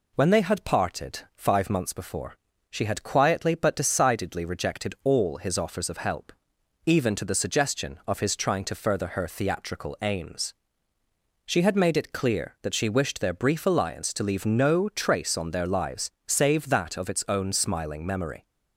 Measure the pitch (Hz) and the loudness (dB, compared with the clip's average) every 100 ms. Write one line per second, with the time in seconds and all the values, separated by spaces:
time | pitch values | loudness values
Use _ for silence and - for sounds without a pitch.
0 | _ - 147 214 175 208 - 113 90 - | _ 2 6 6 4 0 2 2 2 -4
1 | 69 - - _ - 101 95 98 87 - | -10 -12 -16 _ 2 2 2 -2 -2 -8
2 | - 80 62 - _ _ _ - 107 104 | -8 -8 -8 -14 _ _ _ -4 -4 -4
3 | - 139 147 170 165 165 160 - - - | 0 4 4 4 0 2 0 2 0 4
4 | 135 117 87 87 85 90 95 - 107 - | 4 2 -4 -6 -4 -2 -2 -2 -8 -2
5 | 135 135 90 69 98 90 82 - 90 82 | 2 4 2 -2 -4 -2 -4 -4 -6 -4
6 | 104 82 - _ _ _ _ _ - 165 | -4 -4 -8 _ _ _ _ _ 2 4
7 | 120 101 95 98 98 147 139 - 71 65 | 4 0 -2 -2 0 0 0 -2 -8 -8
8 | - 98 104 - - 98 98 - 110 95 | -4 -2 0 0 0 -2 -4 -4 0 0
9 | 87 - 87 - 98 87 - 87 78 69 | -2 -4 -6 -2 -2 -2 -6 -8 -8 -4
10 | 104 98 76 - - _ _ _ _ _ | -4 -4 -6 -8 -8 _ _ _ _ _
11 | _ _ _ _ - 175 185 202 170 156 | _ _ _ _ -2 2 2 4 4 2
12 | - - 127 98 65 _ 101 - 110 117 | -2 -2 0 0 -4 _ -6 -2 2 2
13 | 139 - 95 87 131 160 - 165 85 - | 0 -2 -2 0 0 2 2 2 0 -4
14 | - - 101 98 107 113 139 170 208 - | -8 -2 -2 0 2 2 4 2 0 -2
15 | - 113 - - 82 87 87 95 76 65 | 0 0 0 -4 -2 -2 0 0 -2 -6
16 | - _ - - 143 156 139 127 82 - | -10 _ -4 2 2 2 2 0 0 -6
17 | 92 95 - 101 95 - - 85 78 76 | -6 -4 -2 -2 0 -2 0 -2 -4 -6
18 | 87 95 82 57 _ _ _ | -4 -4 -4 -8 _ _ _